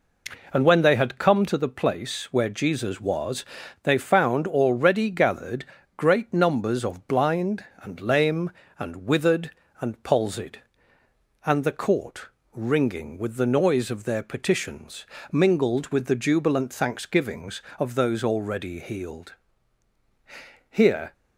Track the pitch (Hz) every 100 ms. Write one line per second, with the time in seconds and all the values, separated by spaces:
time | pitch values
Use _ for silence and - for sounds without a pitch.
0 | _ _ - - - 139 143 170 151 131
1 | 127 - - 202 202 156 143 - 143 85
2 | 127 - - 127 110 104 147 143 110 92
3 | 95 82 82 131 - - - - - 135
4 | - 190 139 131 170 147 135 123 165 196
5 | 220 175 139 85 85 127 - - _ -
6 | 151 202 226 175 175 135 104 123 113 90
7 | _ 131 147 170 185 208 - _ - 87
8 | 104 139 156 160 175 - _ - 90 90
9 | 95 156 160 165 165 _ _ _ 123 107
10 | - 127 110 107 87 - _ _ _ _
11 | _ _ _ _ - 147 147 - - 170
12 | - - - _ _ 120 117 151 131 87
13 | 76 87 117 120 123 135 185 135 117 107
14 | 104 110 - - - 180 - 73 80 -
15 | - - - 143 190 170 131 123 143 139
16 | 127 123 143 160 160 139 127 - 131 110
17 | - 170 127 80 87 - - - 131 120
18 | 120 117 117 110 104 101 95 87 - 104
19 | 87 80 85 - _ _ _ _ _ _
20 | _ _ _ - - _ _ - 214 85
21 | 80 _ _